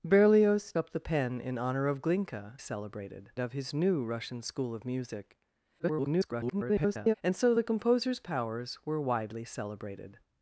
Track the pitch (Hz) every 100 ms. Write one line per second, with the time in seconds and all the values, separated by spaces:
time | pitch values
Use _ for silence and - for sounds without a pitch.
0 | 160 196 208 214 208 208 - 165 - 160
1 | - 156 123 123 127 123 127 131 139 139
2 | 160 185 196 107 101 135 - 104 104 107
3 | 98 98 101 - 123 135 135 143 185 170
4 | 117 117 - 123 113 - 127 113 123 127
5 | 123 107 - _ _ _ _ _ 135 151
6 | 139 165 - 117 120 196 156 208 208 151
7 | 151 220 185 185 247 233 226 226 233 247
8 | 254 254 - 143 113 113 123 - - 156
9 | 135 117 107 113 113 - 104 104 104 98
10 | 101 101 _ _